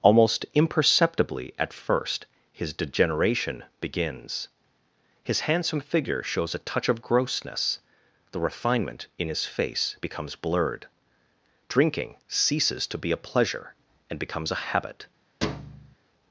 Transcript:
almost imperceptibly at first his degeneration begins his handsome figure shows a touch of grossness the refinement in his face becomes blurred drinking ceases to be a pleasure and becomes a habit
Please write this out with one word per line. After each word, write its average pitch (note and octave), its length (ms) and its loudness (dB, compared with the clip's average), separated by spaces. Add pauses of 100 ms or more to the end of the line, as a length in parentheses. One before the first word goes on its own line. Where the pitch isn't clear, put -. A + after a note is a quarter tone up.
almost A2 420 6 (100)
imperceptibly D3 1040 2
at - 140 0
first - 520 -2 (280)
his D#2 200 -4
degeneration D#2+ 880 0 (180)
begins D2 640 -4 (760)
his - 180 0
handsome E3 380 0
figure G#2+ 440 0
shows F2 320 -2
a E2+ 40 -4
touch - 300 -4
of A#2 140 0
grossness - 760 0 (520)
the F#2 80 -4
refinement E2+ 680 0 (100)
in E2+ 100 0
his D#2 160 -2
face - 560 -4
becomes D#2 360 -6
blurred E2 500 0 (840)
drinking B2 480 2 (120)
ceases - 580 0
to - 120 -6
be E2+ 120 -4
a E2 60 2
pleasure - 580 0 (340)
and D#2 120 -6
becomes D#2+ 320 -4
a - 40 -2 (140)
habit - 360 -2 (1200)